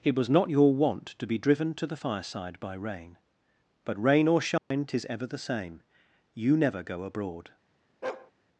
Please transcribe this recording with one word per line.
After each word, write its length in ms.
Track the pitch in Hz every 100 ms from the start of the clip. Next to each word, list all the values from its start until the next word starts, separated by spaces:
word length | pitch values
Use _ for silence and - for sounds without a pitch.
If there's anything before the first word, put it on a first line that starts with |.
"It 120 | 151
was 140 | 131 120
not 200 | 156 196
your 240 | 143 143
wont 320 | 135 147 95 - -
to 80 | 107
be 100 | 113
driven 360 | 139 147 160
to 100 | 156
the 120 | 151
fireside 640 | 156 139 101 92 107 90 87
by 160 | 101
rain. 420 | 95 107 95 85 87 _ _ _ _ _ _
But 160 | - 101
rain 260 | 120 147 156
or 140 | 165
shine 440 | - 165 _ 139
'tis 200 | 143 123 -
ever 200 | 113 123
the 100 | 139
same. 440 | - 117 90 82 _ _ _ _ _
You 240 | - 117 156
never 260 | 139 95
go 200 | 85 90
abroad." 480 | 95 104 98 85 - _ _ _ _ _ 523 - - _ _